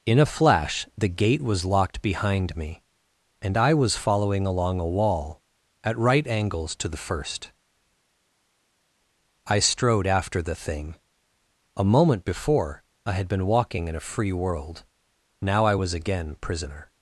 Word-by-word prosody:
In 115 +2 +4
a 150 - +9
flash 150 - +3
the 110 - +1
gate 105 - +1
was 105 -7 -1
locked 95 0 +1
behind 95 -5 -1
me, 80 +1 -9 0.6
and 95 0 -4
I 140 +8 +5
was 130 -8 +3
following 100 -2 0
along 90 0 -1
a 85 - -3
wall 85 -4 -1 0.4
at 110 +1 -2
right 125 +6 +4
angles 100 -9 -3
to - - -3
the - - -9
first. - - -6 1.9
I - - +2
strode 115 -6 +4
after 95 -1 0
the - - -5
thing. 75 +2 -8 0.8
A 100 - 0
moment 125 - +5
before 95 - -1 0.2
I 105 - -2
had 95 -1 -3
been 95 -1 -1
walking 105 -6 +1
in 80 - -7
a - - -6
free 105 -5 -3
world: 85 -3 -5 0.6
now 100 +3 +3
I 105 -1 +4
was 95 -2 -1
again 85 -2 -4
prisoner. 80 -4 -8
95 Hz, 150 wpm, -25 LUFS, 85-110 Hz, 1.9 s, a